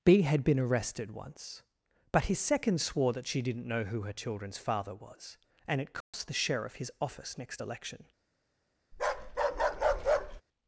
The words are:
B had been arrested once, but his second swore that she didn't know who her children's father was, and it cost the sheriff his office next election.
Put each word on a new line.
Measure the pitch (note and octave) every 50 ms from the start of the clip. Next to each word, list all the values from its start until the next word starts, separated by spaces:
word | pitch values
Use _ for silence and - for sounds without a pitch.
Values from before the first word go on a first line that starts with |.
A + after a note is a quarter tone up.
| _
B | F3 F3+ G#3 F3
had | C#3 D3+ D3 B2+
been | D#3 C#3+ C3
arrested | C3 A#2+ B2+ A#2 - - - - A2+ G2
once, | G#2+ G2 F#2+ - D3+ - - - - - _ _ _ _ _ _ _ _ _ _
but | - E3 -
his | - F#3+ -
second | - - D4 - - A3+ F#3 D3+
swore | - - - D3+ C3+ B2 A#2
that | B2+ A#2+
she | - - C#3
didn't | A#2+ B2+ A#2 A#2+ -
know | A#2+ A#2 A#2 A2
who | F#2+ A2+ A2+
her | G2+ G#2 G#2
children's | - - B2 G#2+ G2+ G2+ G2 F#2+
father | - - - A2+ G#2 G2 G2+ F#2+
was, | G#2 - A2 - _ - - - _ _ _ _ _ _
and | - D3+ C3+
it | - - -
cost | - - _ - - -
the | - C#3+
sheriff | - - - C#3+ A#2 A2 A2+ -
his | - C3 A2 - _
office | D3 C3 - - - - -
next | - B2 - - -
election. | A#2 G#2 A2+ - - - - - - _ _ _ _ _ _ _ _ _ _ _ _ _ _ _ _ _ - - B4 - - - - - - - - C#5+ - - - - - - - - - - - C5+ D5+ - - - - - _ _ _ _ _